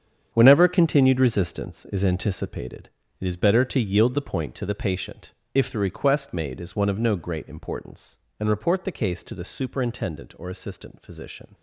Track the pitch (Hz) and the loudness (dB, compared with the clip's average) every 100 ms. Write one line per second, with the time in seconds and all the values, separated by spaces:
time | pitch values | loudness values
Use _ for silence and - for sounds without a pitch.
0 | _ _ _ 117 120 143 175 - 170 147 | _ _ _ 6 8 10 6 4 4 4
1 | 131 131 127 104 87 - 53 - - 98 | 4 4 2 2 -2 -4 -10 -12 -6 0
2 | 95 90 104 - 98 - 62 - - _ | 2 2 -2 -2 -6 -6 -8 -10 -16 _
3 | _ _ 92 90 104 110 127 139 104 101 | _ _ -6 0 2 2 2 -2 2 2
4 | 123 131 - 92 73 - 92 104 104 92 | 2 0 -4 -4 -4 -6 -6 -2 -2 -2
5 | - - - _ _ 135 131 113 98 - | -6 -14 -20 _ _ -2 -2 -2 -2 0
6 | 139 143 - 90 73 67 87 - 101 98 | 0 0 -2 -6 -4 -6 -8 -2 -2 0
7 | 117 98 82 80 - 78 - 76 50 - | -2 -2 -4 -8 -8 -12 -8 -8 -8 -18
8 | - - _ _ 107 104 - 180 - - | -20 -20 _ _ -2 0 0 -2 -4 -4
9 | 104 87 - 90 87 - 131 135 120 - | -4 -2 -8 -10 -10 -6 -6 -2 -4 -4
10 | 98 73 62 - 90 92 104 - 58 - | -6 -6 -12 -12 -10 -8 -10 -10 -14 -16
11 | - 80 60 - - 104 | -16 -14 -12 -14 -18 -20